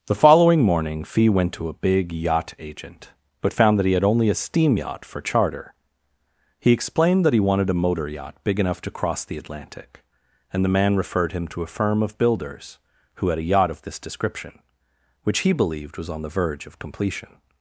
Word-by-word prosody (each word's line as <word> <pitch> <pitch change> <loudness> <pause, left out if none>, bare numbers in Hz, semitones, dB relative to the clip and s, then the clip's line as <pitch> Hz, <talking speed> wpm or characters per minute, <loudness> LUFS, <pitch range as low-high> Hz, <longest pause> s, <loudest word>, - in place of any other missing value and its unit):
The 105 - 0
following 160 +4 +8
morning 80 -5 0
Fee 110 +5 +2
went 90 -4 +1
to 80 - -6
a - - -8
big 95 +1 0
yacht 80 0 -2
agent, 75 -1 -14 0.3
but - - -1
found 110 -2 +5
that 100 - +1
he 95 - +3
had 90 0 +1
only 110 +2 +3
a 100 - +1
steam 160 -6 +1
yacht 105 - -4
for - - -11
charter. - - -1 0.8
He 120 - +3
explained 170 +9 +2
that 155 - +4
he 110 - +4
wanted 100 -1 +1
a - - +1
motor 90 -3 -1
yacht 75 -2 -11
big 100 0 0
enough 90 -3 -2
to - - -7
cross - - -4
the - - -8
Atlantic, 75 -2 -14 0.5
and 95 0 0
the 95 0 +1
man 100 +1 +3
referred 90 -3 -1
him 85 -3 -5
to 85 - -6
a 85 0 -12
firm 105 -1 0
of 105 0 -3
builders 110 -13 -2 0.4
who - - -3
had 80 -2 -1
a - - -5
yacht 95 0 +3
of 80 - -12
this - - -10
description, - - -7 0.6
which 105 - 0
he 190 0 +2
believed 75 - -3
was 80 - -8
on 80 - -8
the 75 - -7
verge 80 -3 -4
of - - -20
completion. 100 -3 -6
95 Hz, 210 wpm, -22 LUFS, 80-105 Hz, 0.8 s, following